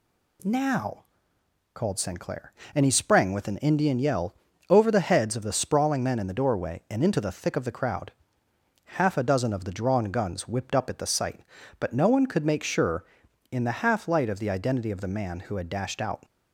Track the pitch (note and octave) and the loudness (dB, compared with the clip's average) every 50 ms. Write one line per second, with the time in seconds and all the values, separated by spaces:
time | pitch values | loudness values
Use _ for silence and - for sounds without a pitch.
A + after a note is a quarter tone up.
0 | _ _ _ _ _ _ _ _ - F#3+ A3+ C4 C4+ C4+ B3+ F3 G#2 - - - | _ _ _ _ _ _ _ _ -4 -2 -2 0 0 0 0 -2 -2 -4 -8 -10
1 | _ _ _ _ _ _ _ _ _ _ _ _ _ _ _ - A#2+ G#2 F#2 - | _ _ _ _ _ _ _ _ _ _ _ _ _ _ _ -4 -4 -4 -2 -4
2 | - G2 F2 F2+ - - F#2 - - - _ - - - - D3 C#3 C3+ B2+ - | -4 -6 -6 -8 -8 -10 -10 -10 -10 -18 _ -20 -20 -4 2 2 4 4 4 2
3 | - - G#3+ F#3 A#2 F#2 F#2+ G2+ - A2 G2+ - - D3+ D#3 D3 D3+ D3+ C3 A#2+ | 4 6 6 6 6 4 -2 -4 -4 -4 -6 0 2 2 2 2 2 0 0 0
4 | C3 D3 B2+ F2 F2 F2 _ _ _ _ _ _ _ _ E3+ G#3 A3 A3+ G#3+ G3+ | 0 0 0 0 -2 -4 _ _ _ _ _ _ _ _ 6 6 6 6 4 2
5 | D#3+ - F#3+ D3 A2 A2 G#2+ A#2+ G#2 G#2+ G2 - - - D#3 C#3+ D3 D3+ D3+ C3+ | 4 6 4 4 4 2 -4 -6 -4 -4 -2 -4 0 2 2 2 4 2 2 0
6 | B2 C3 B2+ A#2 G2 F#2 F#2 A2+ C3+ C3+ A#2 F#2 E2+ E2 E2+ F#2+ _ _ A2 G#2+ | 0 0 0 0 -2 -4 -2 0 0 2 0 0 -2 -6 -8 -8 _ _ -2 2
7 | D3 G3 G3+ - G#2 F#2+ - - - B2+ - D3 B2 B2 - - C3+ B2 G#2 - | 2 2 2 2 -2 -2 -6 -4 -4 -2 -2 -2 -4 -4 -6 -4 -4 -2 -2 -4
8 | - - _ _ _ _ _ _ _ _ _ _ _ _ _ _ _ - - - | -6 -10 _ _ _ _ _ _ _ _ _ _ _ _ _ _ _ -10 -2 0
9 | F3+ F#3+ - - B2+ C3+ C#3 B2+ B2 A#2 G#2 F#2+ F#2+ G2 F#2 G2+ A2 C3 C3 B2 | 0 2 2 0 2 2 2 2 2 0 -2 -4 -4 -8 -6 -2 0 2 2 2
10 | A2 G2+ F#2 A#2+ A2 F2+ F#2 F#2 - - G#2+ B2+ B2+ - - C3+ - - G2 - | 0 0 -2 -2 -2 -2 -6 -8 -8 -4 -6 -6 -4 0 0 0 0 0 -8 -6
11 | - - - - - F2+ - - _ _ - - - - - _ - - - B2+ | -4 -4 -2 -2 -2 -4 -6 -10 _ _ -20 -20 -20 -20 -8 _ -6 -2 0 2
12 | D#3+ G#3+ B3+ C4+ C4+ B3+ - E3 D3 D#3 D3+ D3 - - - - C3+ F2+ D#2+ E2 | 4 4 4 4 2 2 0 0 0 0 0 0 -2 -2 0 0 0 0 0 -4
13 | - _ _ _ _ _ _ _ _ _ - B2+ A#2+ A#2+ A2+ - - A#3 A3+ G#3 | -6 _ _ _ _ _ _ _ _ _ -4 -2 -2 -2 -2 0 0 0 0 0
14 | - - E3+ D#3+ C3 G#2+ G2+ F#2+ G#2+ G#2 F#2+ F#2+ F#2 B2+ C3+ B2+ A2 A2 G2+ F#2 | 0 0 0 0 2 0 -2 -2 -2 -2 -2 0 0 0 -2 0 -2 -4 -6 -4
15 | G2+ F#2 F#2+ G#2+ G2+ F2+ E2+ F2 - - G#2 F#2+ F2 E2 F#2+ G2 F#2+ - - - | -4 -4 -4 -4 -4 -6 -8 -10 -8 -8 -6 -6 -6 -6 -6 -6 -6 -6 -6 -6
16 | G#2 G#2 F2 - - _ _ _ _ _ | -6 -6 -6 -8 -12 _ _ _ _ _